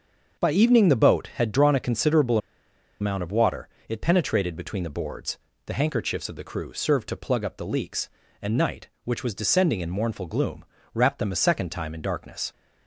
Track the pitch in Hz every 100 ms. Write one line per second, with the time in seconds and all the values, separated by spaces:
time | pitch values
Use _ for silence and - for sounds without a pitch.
0 | _ _ _ _ 165 165 233 240 196 120
1 | 131 87 - - 113 110 147 139 - 113
2 | 151 156 123 113 _ _ _ _ _ _
3 | 101 98 87 104 107 69 - _ - 113
4 | - 180 - 107 90 80 82 101 85 76
5 | 76 60 - - _ _ - 101 151 120
6 | - 90 - 78 - 101 73 - - 139
7 | - 98 - 120 101 - 90 135 90 -
8 | - _ _ _ 104 117 151 69 - _
9 | - 120 127 101 104 185 185 101 85 95
10 | 113 - 85 110 117 - - _ _ 113
11 | 127 - 107 90 - 160 87 - 80 80
12 | 98 87 - - - _ _ _